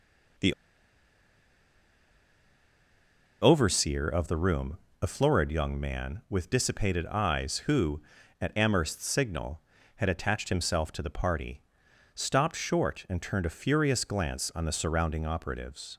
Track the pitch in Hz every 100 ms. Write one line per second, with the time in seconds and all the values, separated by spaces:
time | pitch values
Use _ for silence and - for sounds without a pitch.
0 | _ _ _ _ 98 - _ _ _ _
1 | _ _ _ _ _ _ _ _ _ _
2 | _ _ _ _ _ _ _ _ _ _
3 | _ _ _ _ 113 156 104 - 73 71
4 | 78 82 82 78 92 73 67 - _ _
5 | - - 139 120 73 78 71 71 71 65
6 | 65 92 _ 98 - 127 - - 104 87
7 | 82 104 101 69 67 - - 147 80 73
8 | - - - _ 87 - 110 98 76 -
9 | - - 127 76 58 82 _ _ - -
10 | 95 87 - 107 - 92 - 85 80 -
11 | 76 - 92 78 62 65 _ _ _ _
12 | _ - - 131 160 - - 170 98 -
13 | - 90 - 101 85 - 127 151 147 123
14 | - 101 76 65 - - 80 - 82 80
15 | 82 78 78 80 - 62 62 - -